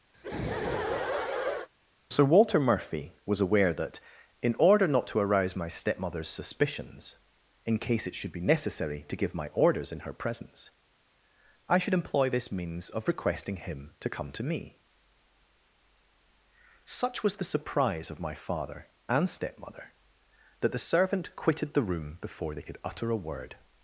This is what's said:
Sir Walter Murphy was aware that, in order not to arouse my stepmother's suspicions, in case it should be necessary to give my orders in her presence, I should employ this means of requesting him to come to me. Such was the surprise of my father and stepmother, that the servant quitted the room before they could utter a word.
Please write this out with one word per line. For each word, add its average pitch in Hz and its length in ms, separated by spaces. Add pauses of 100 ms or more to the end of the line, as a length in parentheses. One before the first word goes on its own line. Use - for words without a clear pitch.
(2000)
Sir 143 140
Walter 175 340
Murphy 90 640
was 101 160
aware 95 320
that, 80 260 (440)
in 120 140
order 196 300
not 143 220
to 110 120
arouse 98 360
my 87 120
stepmother's 85 600
suspicions, - 920 (460)
in 113 140
case 113 280
it 90 80
should 87 200
be 87 180
necessary 78 560
to - 80
give 90 180
my 78 200
orders 131 400
in 78 60
her 78 120
presence, - 600 (1000)
I 185 80
should 190 160
employ 147 340
this 123 240
means 87 380
of - 180
requesting 98 480
him 73 440
to - 100
come 73 220
to - 120
me. - 380 (2000)
Such - 400
was 196 120
the - 100
surprise 123 640
of 82 100
my 80 140
father - 560 (180)
and 143 180
stepmother, - 680 (680)
that - 120
the 127 140
servant 185 480
quitted 147 380
the 123 160
room 82 360
before 78 340
they 73 80
could - 200
utter 117 280
a 104 120
word. 67 340 (260)